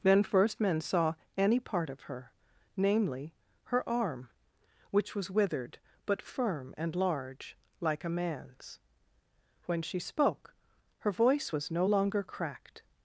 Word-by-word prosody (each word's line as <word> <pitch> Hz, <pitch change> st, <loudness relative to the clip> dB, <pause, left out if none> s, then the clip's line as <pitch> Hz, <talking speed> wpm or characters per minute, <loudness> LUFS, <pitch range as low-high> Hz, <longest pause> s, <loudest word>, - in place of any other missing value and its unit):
Then 195 Hz, +1 st, +8 dB
first 210 Hz, +2 st, +3 dB
men 185 Hz, -7 st, +2 dB
saw 160 Hz, -1 st, +2 dB, 0.2 s
any 205 Hz, +5 st, +5 dB
part 175 Hz, -, -2 dB
of 135 Hz, 0 st, -9 dB
her, 125 Hz, -2 st, -10 dB, 0.4 s
namely 190 Hz, -8 st, +1 dB, 0.3 s
her 250 Hz, 0 st, 0 dB
arm, 175 Hz, -, -1 dB, 0.6 s
which 205 Hz, +2 st, +1 dB
was 195 Hz, -2 st, -3 dB
withered, 190 Hz, -, 0 dB, 0.3 s
but 200 Hz, -1 st, 0 dB
firm 165 Hz, -, -3 dB
and 165 Hz, +2 st, -3 dB
large, 145 Hz, -8 st, -2 dB, 0.2 s
like 155 Hz, -2 st, -1 dB
a 170 Hz, -, -3 dB
man's. 165 Hz, -7 st, -5 dB, 0.9 s
When 170 Hz, -1 st, -1 dB
she 170 Hz, +3 st, -3 dB
spoke 290 Hz, -, 0 dB, 0.4 s
her 210 Hz, -, +1 dB
voice 240 Hz, -, +3 dB
was 150 Hz, +2 st, -2 dB
no 175 Hz, +3 st, +2 dB
longer 200 Hz, +1 st, +3 dB
cracked. -, -, -8 dB
180 Hz, 140 wpm, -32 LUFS, 155-205 Hz, 0.9 s, Then